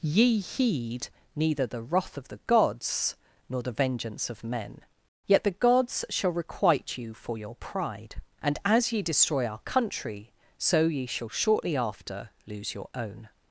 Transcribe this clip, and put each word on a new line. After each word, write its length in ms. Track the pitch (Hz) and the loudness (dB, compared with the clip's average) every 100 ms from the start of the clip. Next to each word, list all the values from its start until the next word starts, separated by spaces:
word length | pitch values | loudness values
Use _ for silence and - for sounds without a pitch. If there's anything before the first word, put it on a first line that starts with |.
Ye 360 | 151 170 247 220 | 2 4 4 2
heed 680 | - - 254 147 117 120 - _ _ | -2 0 0 0 -2 -6 -8 _ _
neither 320 | - 160 151 123 | -2 0 0 -2
the 160 | 120 | -4
wrath 340 | 117 175 - - | 0 0 0 -12
of 140 | - | -12
the 100 | - - | -12 2
gods, 680 | 226 143 117 - - - - _ _ _ | 4 4 0 -6 -4 -4 -6 _ _ _
nor 120 | 127 | -4
the 100 | 123 | -4
vengeance 580 | 117 131 123 117 - - | 0 0 0 -4 -6 -8
of 140 | 113 113 | -6 -4
men. 360 | 120 107 - _ _ _ _ - | -6 -6 -12 _ _ _ _ 4
Yet 160 | 196 | 4
the 80 | 208 | 4
gods 540 | 175 240 247 247 - - | 2 4 4 2 -6 -6
shall 220 | - 185 | -2 0
requite 680 | 170 - - 190 143 - - | -2 -6 2 4 4 0 -8
you 160 | 113 | -8
for 240 | 113 - 113 | -8 -6 -6
your 180 | 107 120 | -8 -10
pride; 600 | - 196 147 104 107 - - _ | -8 -4 -4 -6 -8 -10 -10 _
and 160 | - - | -2 0
as 300 | - 226 240 | 4 4 4
ye 80 | 220 | -2
destroy 440 | 170 151 - 143 120 | 0 2 2 2 0
our 140 | 107 | -4
country, 720 | - 262 233 - 120 104 107 _ _ _ | 0 0 0 -4 -6 -8 -12 _ _ _
so 300 | - 160 160 | 2 4 4
ye 180 | 147 127 | 2 -4
shall 220 | - 113 | -4 -6
shortly 460 | - - 214 180 143 | -2 2 2 2 0
after 560 | 117 - - 98 113 _ - | 0 -4 -10 -10 -10 _ -10
lose 280 | 104 101 | -8 -8
your 160 | 101 - | -8 -8
own." 360 | 127 110 107 113 _ _ | -6 -6 -8 -16 _ _